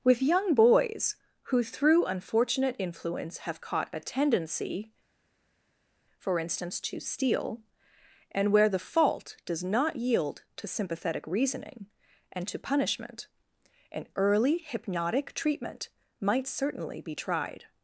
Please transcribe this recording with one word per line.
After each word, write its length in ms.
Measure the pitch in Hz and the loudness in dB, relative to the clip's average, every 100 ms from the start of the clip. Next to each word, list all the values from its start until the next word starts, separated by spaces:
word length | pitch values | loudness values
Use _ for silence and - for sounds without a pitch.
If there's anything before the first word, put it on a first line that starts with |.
With 180 | 254 247 | 6 4
young 340 | 269 359 403 | 4 2 4
boys 600 | 226 233 196 - - - - _ _ | 6 8 6 4 -4 -6 -6 _ _
who 200 | - 247 | 0 0
through 420 | 233 - 294 330 | 0 2 6 6
unfortunate 720 | - 190 - 226 247 - 262 - | 4 -4 0 0 2 0 -2 0
influence 600 | 180 170 170 170 160 - | -6 -4 -4 -4 -6 -8
have 220 | - 160 | -8 -8
caught 280 | - 170 - | -4 -2 -2
a 60 | 160 | -6
tendency, 920 | - 254 294 220 160 - - 180 220 _ _ _ _ _ _ _ _ _ _ _ _ _ | -6 0 2 2 0 -6 -4 -4 -8 _ _ _ _ _ _ _ _ _ _ _ _ _
for 220 | - 175 | -2 0
instance, 400 | 165 - 175 - | 0 -6 -6 -6
to 180 | - 151 | -8 -8
steal, 600 | - - 262 190 - 226 _ _ _ _ - _ _ | -8 -2 0 0 -2 -8 _ _ _ _ -20 _ _
and 180 | - 202 | -2 4
where 180 | 208 214 | 6 6
the 120 | 190 | 2
fault 580 | - 220 214 - - - | 0 2 4 2 -10 -16
does 180 | - 165 | -6 -4
not 340 | 180 214 277 - | 0 0 0 -2
yield 460 | 247 220 147 - _ - | 0 2 0 -6 _ -14
to 100 | 196 | -8
sympathetic 600 | - 190 165 175 156 156 | -6 -4 -2 -4 -4 -4
reasoning 600 | 190 262 - - - 196 _ _ _ _ | -2 0 -2 -10 -14 -18 _ _ _ _
and 140 | 185 175 | -8 -6
to 100 | - | -8
punishment, 680 | - 285 226 - - - - _ _ _ _ _ _ | 0 0 0 -2 -8 -14 -18 _ _ _ _ _ _
an 160 | - - | -10 -6
early 420 | - 196 208 254 339 | 0 2 4 4 0
hypnotic 760 | - 214 - 175 170 240 277 | -2 -6 -4 -2 0 -2 -2
treatment 540 | - 302 285 220 - - _ _ _ | -4 -2 -2 -6 -10 -14 _ _ _
might 280 | 196 254 262 | 0 0 -2
certainly 540 | - 285 - 160 156 | -4 -4 -2 -8 -8
be 140 | 156 | -8
tried. 500 | 151 - 170 - - - _ | -8 -4 -4 -4 -10 -18 _